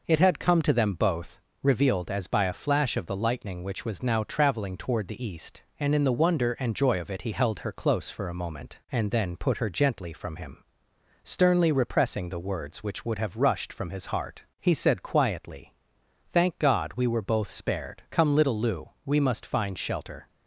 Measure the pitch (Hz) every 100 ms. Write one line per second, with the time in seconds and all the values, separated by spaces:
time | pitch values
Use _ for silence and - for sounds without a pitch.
0 | - 165 185 156 - 170 156 120 107 90
1 | 104 85 87 - _ _ 139 117 135 95
2 | 87 101 90 107 95 90 - 143 139 -
3 | 87 98 113 127 104 90 92 95 113 98
4 | 127 110 107 - 143 113 98 92 - 117
5 | 90 107 120 85 - - _ _ 143 147
6 | 143 123 170 160 123 120 123 107 135 92
7 | 82 95 113 95 123 104 110 - 151 107
8 | - - 92 87 87 76 67 - _ 123
9 | 104 117 92 87 - - - - 143 -
10 | 87 80 85 80 73 73 _ _ _ _
11 | _ _ - - 180 180 170 135 120 -
12 | 131 104 90 87 92 92 76 - 104 -
13 | 117 107 107 107 135 98 - - 90 95
14 | - 92 71 - _ _ - 165 160 117
15 | - 151 123 85 - 76 - _ _ _
16 | _ _ _ 170 180 - 147 101 78 120
17 | 123 117 101 113 101 - - 87 69 -
18 | _ - 156 143 143 110 117 85 - _
19 | 139 147 139 117 - 120 101 92 - 90
20 | - 71 - _